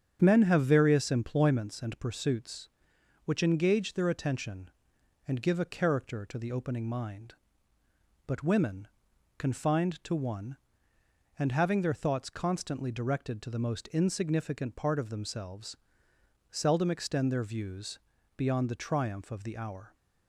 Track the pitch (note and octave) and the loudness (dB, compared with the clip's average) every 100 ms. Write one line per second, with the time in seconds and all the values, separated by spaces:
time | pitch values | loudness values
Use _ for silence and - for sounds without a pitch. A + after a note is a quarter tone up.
0 | _ _ F3+ A3+ F#3+ E3+ C3 D3+ D3+ D3 | _ _ 6 8 6 6 6 6 8 4
1 | - B2+ A2 D3 D3+ B2 G#2 - A#2 - | 4 0 0 4 4 4 -2 -8 -8 -6
2 | B2 - D3 A#2 - - - _ _ _ | -6 -2 0 0 -4 -16 -18 _ _ _
3 | _ _ - D3+ E3+ E3 F3+ G#3+ G3 - | _ _ -4 0 2 4 4 2 0 -2
4 | F3+ E3 D3 C3 - F#2 F#2 _ _ _ | -2 0 -2 -2 -6 -10 -14 _ _ _
5 | _ _ - C3 E3+ F3 E3+ - F3 C3+ | _ _ -4 -2 0 0 -4 0 2 2
6 | - A2+ G2+ A#2+ A#2 B2 C3 A#2+ A2+ A#2+ | -2 -10 -8 -8 -4 -4 -4 -4 -2 -4
7 | A2+ G2+ A#2 - _ _ _ _ _ _ | -6 -8 -16 -20 _ _ _ _ _ _
8 | _ _ - C3+ D3 G#3+ B2+ F#2+ G#2 _ | _ _ -8 -4 2 2 2 -4 -16 _
9 | _ _ _ _ C3+ A#2+ D#3 D#3 F3+ D#3+ | _ _ _ _ -4 0 0 2 0 -4
10 | - E3 B2+ G2+ G#2+ C#3+ _ _ _ _ | -6 -4 -4 -6 -8 -12 _ _ _ _
11 | _ _ _ - C#3 C3 F3 G3+ F3 C#3+ | _ _ _ -2 0 2 2 2 0 0
12 | D#3 C3+ - - F3 F3+ - C3+ C3 A#2 | 0 -2 -4 -4 -2 -2 -4 -4 -4 -4
13 | A#2+ C#3 - A2 - A#2 A#2 A2+ - D#3+ | -2 -2 -4 -8 -6 -2 -2 -4 -2 0
14 | F#3 - E3 D#3+ - C#3+ B2 - D3+ D3 | 0 0 0 0 -2 -6 -6 -2 -2 -2
15 | A2+ A2 G#2 A2+ F#2 G2 A2 - _ _ | -2 -6 -6 -8 -10 -12 -14 -16 _ _
16 | _ _ _ _ _ - D3+ E3 F3 E3+ | _ _ _ _ _ -2 2 2 2 -2
17 | - C#3+ C3 B2+ G#2+ A2 G2+ F#2 G#2 - | -2 0 2 0 -2 -4 -6 -8 -12 -14
18 | _ _ _ - C3 B2+ B2 A#2+ - D3+ | _ _ _ -4 0 0 0 -4 -2 0
19 | A#2+ G2 - G#2+ G#2+ A2+ A2 F#2+ G2+ _ | 0 -4 -8 -10 -8 -8 -8 -10 -16 _
20 | _ _ | _ _